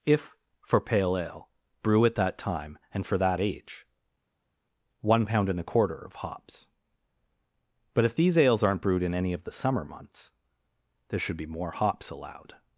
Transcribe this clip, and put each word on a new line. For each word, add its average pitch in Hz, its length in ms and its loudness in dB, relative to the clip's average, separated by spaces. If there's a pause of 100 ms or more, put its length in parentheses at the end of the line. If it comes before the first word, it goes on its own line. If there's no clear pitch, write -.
If 151 300 0 (260)
for - 200 2
pale 95 360 2
Ale 85 320 -8 (340)
brew 107 220 4
at 113 100 2
that 92 220 0
time 78 400 -6 (160)
and 98 120 -4
for 98 120 -2
that 92 220 2
Age, - 460 -6 (1160)
one 113 240 4
Pound 101 240 0
and 90 100 -2
a 85 40 -6
quarter 92 340 0
of - 180 -18
Hops; - 520 -12 (1300)
but 117 120 2
if 113 100 -2
these 170 220 4
Ales 123 260 4
aren't 98 200 2
brewed 92 220 2
in 87 120 -2
any 90 180 -2
of 87 100 -6
the - 80 -12
Summer 131 340 -2
Months, - 460 -18 (760)
there 101 100 -2
should - 180 -4
be 80 80 -8
more 82 260 -8
Hops - 380 -2
allowed. 71 460 -14 (220)